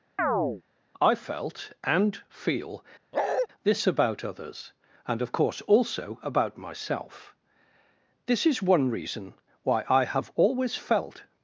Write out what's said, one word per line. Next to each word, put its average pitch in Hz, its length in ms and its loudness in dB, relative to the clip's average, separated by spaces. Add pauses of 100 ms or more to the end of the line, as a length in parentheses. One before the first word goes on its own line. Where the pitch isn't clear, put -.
(1000)
I 220 140 4
felt, - 580 -8 (120)
and 190 320 2 (140)
feel, 101 540 -4 (800)
this - 240 2
about 127 360 0
others; 90 500 -10 (320)
and 117 160 -2
of 120 100 -2
course 123 300 0
also 202 600 2
about 123 360 0
myself. 90 760 -8 (920)
This 240 200 0
is 302 160 4
one 170 280 4
reason 98 460 -6 (280)
why 117 240 2
I 131 160 4
have - 320 -4
always 247 400 2
felt - 500 -4 (180)